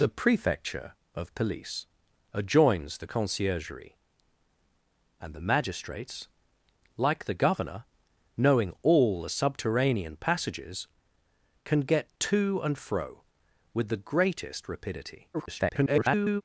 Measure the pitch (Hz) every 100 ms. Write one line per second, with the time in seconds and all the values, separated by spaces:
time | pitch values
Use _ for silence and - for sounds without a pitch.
0 | 107 - 277 233 - 73 - 69 - -
1 | _ - 87 - 113 85 - - - _
2 | _ _ _ 101 98 147 147 90 73 -
3 | - 117 101 - 98 87 80 64 - _
4 | _ _ _ _ _ _ _ _ _ _
5 | _ _ 85 78 87 135 120 87 - 78
6 | - - - _ _ _ _ _ _ -
7 | 135 156 - 90 147 190 76 92 - _
8 | _ _ _ - 135 131 95 - 151 165
9 | 120 90 82 - 143 139 113 117 135 113
10 | 82 78 - 175 - - - 92 - _
11 | _ _ _ _ _ _ - 151 135 156
12 | - _ - 208 202 196 151 143 - 95
13 | 67 62 _ _ _ _ _ 113 107 110
14 | - 151 185 - 69 67 - 82 - 78
15 | - - - 156 - - 90 - 139 147
16 | 127 208 208 202